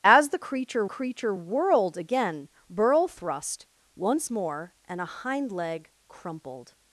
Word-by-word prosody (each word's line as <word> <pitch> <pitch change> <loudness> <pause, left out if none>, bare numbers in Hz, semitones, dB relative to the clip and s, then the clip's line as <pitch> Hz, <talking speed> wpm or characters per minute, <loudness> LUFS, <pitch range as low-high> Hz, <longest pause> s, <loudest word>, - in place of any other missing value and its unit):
As 290 0 +10
the 370 - -2
creature 260 -5 -2
creature 245 -1 -4
whirled 200 - +2
again, 175 - -2 0.2
Burl 255 - +4
thrust 355 - -6 0.3
once 250 - 0
more 170 -5 -5
and 180 0 -9
a 180 - -3
hind 265 - -4
leg 165 -3 -6 0.2
crumpled. 135 -8 -13
205 Hz, 130 wpm, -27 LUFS, 170-260 Hz, 0.3 s, As